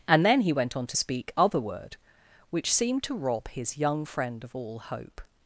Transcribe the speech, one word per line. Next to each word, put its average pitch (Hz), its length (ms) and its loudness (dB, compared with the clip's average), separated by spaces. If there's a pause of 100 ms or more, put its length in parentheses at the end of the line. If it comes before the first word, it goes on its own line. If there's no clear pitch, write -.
And 165 180 8
then 254 160 6
he 180 120 2
went 127 220 0
on 123 120 -2
to - 100 -4
speak - 420 -4
other 175 240 4
word 101 360 -8 (540)
which - 220 -2
seemed 254 320 0
to 285 100 -6
rob 131 340 -2
his - 280 -8
young 147 280 0
friend 123 420 -6
of 123 100 -16
all 113 240 -8
hope. - 420 -10 (240)